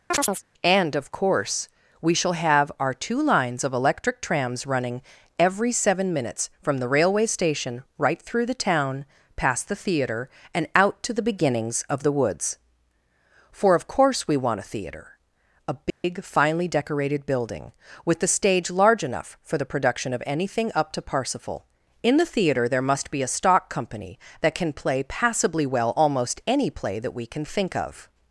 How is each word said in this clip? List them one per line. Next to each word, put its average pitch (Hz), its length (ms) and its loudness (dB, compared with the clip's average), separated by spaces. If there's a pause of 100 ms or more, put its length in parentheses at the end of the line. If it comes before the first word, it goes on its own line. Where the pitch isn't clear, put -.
(640)
And, 175 320 4
of 139 160 -4
course, - 580 -2 (320)
we 165 140 2
shall 180 180 0
have 151 460 2
our 135 160 -2
two 247 260 -4
lines 139 440 0
of 131 80 -2
electric 139 480 0
trams 127 460 -2
running 123 360 -2 (360)
every 196 340 2
seven 190 400 0
minutes 123 380 -4 (120)
from 143 160 0
the 123 100 -2
railway 185 380 4
station 139 560 -2 (160)
right 151 220 2
through 233 260 -2
the 247 80 -4
town, 143 500 0 (300)
past 131 340 -2
the 202 80 -4
theatre, 127 540 -2 (240)
and 170 200 -2
out 196 280 4
to 240 100 -6
the 214 100 -2
beginnings 135 680 0
of 139 140 -2
the 147 100 2
woods. 113 460 -2 (960)
For 190 220 4
of 160 120 0
course 269 400 2
we 147 120 2
want 117 220 0
a - 100 -16
theatre, 80 480 -12 (500)
a 147 60 -4
big, - 480 -6
finely 160 460 2
decorated 143 580 -2
building, 110 460 -4 (340)
with 170 140 0
the 190 60 0
stage 185 440 2
large 202 340 4
enough 117 380 -8
for - 160 -4
the 135 80 -2
production 131 480 0
of 120 100 -6
anything 196 500 -4
up 156 180 0
to" 170 180 -8
Parsifal." - 560 -6 (360)
In 247 140 4
the 339 100 4
theatre 135 400 2
there 127 160 0
must 135 280 -2
be 139 100 -4
a 123 80 -2
stock - 400 2
company 104 500 -8 (220)
that 151 140 2
can 160 180 -2
play 135 300 -2
passably 170 640 -2
well 120 300 0
almost 143 500 2
any 240 240 2
play 107 280 -6
that 113 160 -6
we 117 120 -8
can 151 180 -8
think 185 320 -2
of. - 320 -6 (220)